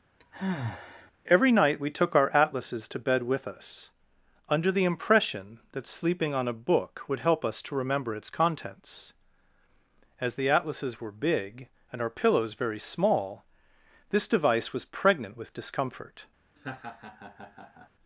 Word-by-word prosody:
Every 180 +10 +7
night 190 -11 +5
we 145 +1 -3
took 175 +2 0
our 140 -2 +6
atlases 130 -6 +1
to - - -8
bed 130 -2 +1
with 130 +2 -2
us, - - -11 0.6
under 160 +5 +2
the 190 0 +2
impression 175 - +2
that 135 -2 -8
sleeping 165 -1 -1
on 130 -2 -1
a 120 - -1
book 115 +9 -1
would 135 -1 -2
help 165 -1 +1
us - - -1
to - - -9
remember 135 -3 -2
its 105 - -8
contents. 165 -2 -3 1.1
As 125 -1 -2
the 135 0 0
atlases 140 -5 0
were 110 - -8
big, 120 0 -3 0.2
and 125 - -10
our 115 -1 -2
pillows 115 - +1
very 110 0 -4
small, 170 - 0 0.7
this - - +3
device - - +2
was - - -4
pregnant - - +1
with - - -13
discomfort. - - -5
140 Hz, 135 wpm, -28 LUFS, 120-165 Hz, 1.1 s, Every